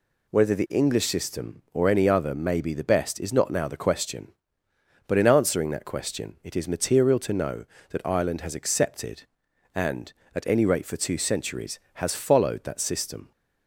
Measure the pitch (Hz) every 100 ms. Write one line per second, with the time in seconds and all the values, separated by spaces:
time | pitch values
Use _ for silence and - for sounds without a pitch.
0 | _ _ _ 107 107 98 - - 143 120
1 | - 90 - - 57 60 _ - 90 104
2 | 95 95 73 69 85 87 80 73 69 98
3 | - - 98 127 - 87 73 - - 85
4 | - 57 50 _ _ _ _ _ _ _
5 | - 98 107 143 120 90 78 73 - 73
6 | - - 53 - - 92 85 87 - 131
7 | 131 127 - 101 73 58 57 - _ -
8 | - 92 87 85 82 78 - - - -
9 | 57 55 - _ _ _ _ 92 85 64
10 | - _ _ 90 - 113 104 87 - 87
11 | - 82 - 95 - 64 55 - _ -
12 | 90 - - 139 76 57 - - - 85
13 | - 52 - _ _ _